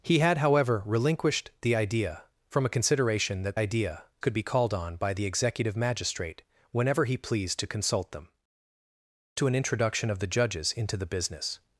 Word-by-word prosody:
He 170 -2 +4
had 170 +1 +5
however 140 -7 +4
relinquished 145 +8 +1
the 120 -1 +3
idea 110 -2 -1 0.3
from 140 -2 +1
a - - +2
consideration 115 -7 +2
that 100 +2 -3
idea 110 0 -1
could - - -1
be 110 0 -1
called 120 -2 +1
on 85 -3 -4
by 100 +2 -1
the 100 +1 -3
Executive 110 +3 0
Magistrate 100 -8 -2 0.3
whenever 140 +6 +2
he 130 0 -1
pleased 100 -8 -2
to 105 - -1
consult 105 -3 -1
them. - - -13 1.1
To 140 - +3
an 130 - +2
introduction 120 -4 +1
of 100 -2 -3
the 105 - -3
judges 95 -6 +1
into 110 -2 -4
the 95 -1 -5
business." 90 0 -3
115 Hz, 175 wpm, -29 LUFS, 100-125 Hz, 1.1 s, had